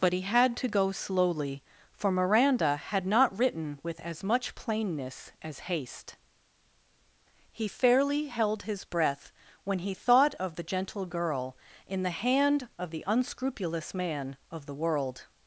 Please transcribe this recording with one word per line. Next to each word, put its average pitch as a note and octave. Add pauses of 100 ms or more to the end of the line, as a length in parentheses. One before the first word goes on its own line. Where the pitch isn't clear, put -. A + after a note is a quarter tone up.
But F3+
he F#3
had A#3+
to B3+
go G3
slowly, E3 (300)
for -
Miranda F#3
had F#3
not G#3
written D#3+
with E3
as E3+
much A3+
plainness F#3 (100)
as D3+
haste. - (1300)
He A3
fairly C#4
held G#3+
his G3+
breath D#3 (320)
when G3
he F#3+
thought C4
of F3
the E3+
gentle F#3+
girl D#3+ (300)
in F#3+
the E3+
hand C#4
of F3
the D#3+
unscrupulous G#3+
man D3 (140)
of D3+
the D3
world. D3 (180)